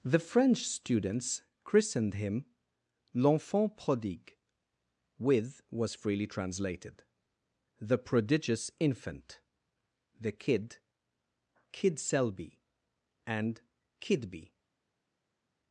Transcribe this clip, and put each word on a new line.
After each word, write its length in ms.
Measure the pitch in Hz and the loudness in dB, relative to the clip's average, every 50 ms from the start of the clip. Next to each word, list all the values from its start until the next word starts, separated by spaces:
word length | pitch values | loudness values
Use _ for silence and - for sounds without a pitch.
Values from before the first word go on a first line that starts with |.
| - | 2
The 140 | 127 143 | 2 2
French 480 | 165 160 - - 240 269 262 233 - - | 2 2 2 2 4 6 6 4 2 0
students 760 | - - - _ - 123 107 90 95 101 127 - - - - _ _ _ _ _ | -8 -8 -8 _ 0 2 2 2 0 -4 -4 -4 -6 -8 -8 _ _ _ _ _
christened 520 | - - 214 214 - - 127 110 104 95 | 4 4 4 4 4 -2 -2 -2 0 -2
him 300 | 101 104 101 101 123 - _ _ _ _ _ _ _ _ _ _ _ _ _ - | -2 -4 -2 -2 -4 -6 _ _ _ _ _ _ _ _ _ _ _ _ _ -2
"l'Enfant 640 | 123 127 143 151 151 - - - 202 214 208 214 | 2 4 4 4 4 0 0 0 0 0 0 -2
Prodigue," 580 | - - - 139 117 107 101 87 - _ - _ _ _ _ _ _ _ _ _ _ _ _ _ _ _ _ _ - | -6 -2 -2 -2 0 -2 -6 -6 -8 _ -20 _ _ _ _ _ _ _ _ _ _ _ _ _ _ _ _ _ -2
with 420 | 110 139 139 113 107 131 - - _ _ | 2 4 4 4 2 -2 -10 -16 _ _
was 240 | - 117 113 107 - | -4 -4 -2 -4 -4
freely 320 | - - 107 101 101 104 | -4 -2 0 0 0 -2
translated, 800 | 101 - 107 95 92 90 92 95 95 87 - - - - - _ _ _ _ _ _ _ _ _ _ _ _ _ _ _ _ | -4 -4 -6 -6 -4 -4 -4 -4 -4 -4 -6 -10 -18 -20 -20 _ _ _ _ _ _ _ _ _ _ _ _ _ _ _ _
"The 200 | 110 107 127 120 | 0 0 0 0
Prodigious 720 | - - - 120 107 107 147 156 - - 113 - - - _ _ | 2 2 2 2 4 4 0 0 2 0 -2 -2 -2 -12 _ _
Infant," 640 | 165 147 120 - - - 73 69 - - - - _ _ _ _ _ _ _ _ _ _ _ _ _ _ _ _ | 0 0 0 0 -8 -12 -12 -12 -16 -20 -20 -20 _ _ _ _ _ _ _ _ _ _ _ _ _ _ _ _
"The 120 | 110 107 | -6 -6
Kid," 460 | 101 _ - - 127 101 107 117 - _ _ _ _ _ _ _ _ _ _ _ _ _ _ _ _ _ _ _ | -6 _ 0 0 0 0 0 -6 -14 _ _ _ _ _ _ _ _ _ _ _ _ _ _ _ _ _ _ _
"Kid 280 | - - - 190 160 - | -8 0 0 0 0 0
Selby," 600 | - - - 139 127 113 95 92 82 - _ _ _ _ _ _ _ _ _ _ _ _ _ _ _ | -4 -2 0 0 0 0 -2 -8 -14 -16 _ _ _ _ _ _ _ _ _ _ _ _ _ _ _
and 340 | - 113 107 107 113 113 - _ _ _ _ _ _ _ _ | -4 -2 -2 -2 -2 -4 -6 _ _ _ _ _ _ _ _
"Kidby." 520 | - - 208 147 110 90 87 82 82 - _ _ _ _ _ _ _ _ _ _ _ _ _ _ _ _ _ _ _ _ _ _ _ _ | -2 -2 -2 0 0 -8 -10 -14 -16 -18 _ _ _ _ _ _ _ _ _ _ _ _ _ _ _ _ _ _ _ _ _ _ _ _